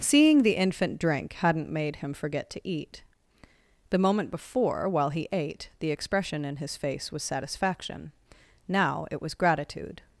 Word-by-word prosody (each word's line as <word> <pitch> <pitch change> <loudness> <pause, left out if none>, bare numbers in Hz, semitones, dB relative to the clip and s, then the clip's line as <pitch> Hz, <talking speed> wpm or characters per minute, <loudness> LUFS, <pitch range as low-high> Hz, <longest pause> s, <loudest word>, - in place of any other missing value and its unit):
Seeing 300 0 +9
the 215 -5 +5
infant 185 -1 +1
drink 160 -6 0
hadn't 165 -3 +1
made 150 -2 -3
him 140 - -7
forget 150 0 -5
to - - -11
eat. 170 -6 -7 0.9
The 185 - +4
moment 195 +2 +3
before, 190 +2 -1
while 150 -6 +2
he 155 +1 -4
ate, 170 -7 -4
the 160 - -1
expression 155 0 -2
in 140 0 -6
his 145 0 -6
face 140 -2 -5
was 150 - -6
satisfaction; 150 +5 -4 0.6
now 195 0 +2
it - - -6
was 160 - -6
gratitude. 160 -5 0
165 Hz, 160 wpm, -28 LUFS, 150-190 Hz, 0.9 s, Seeing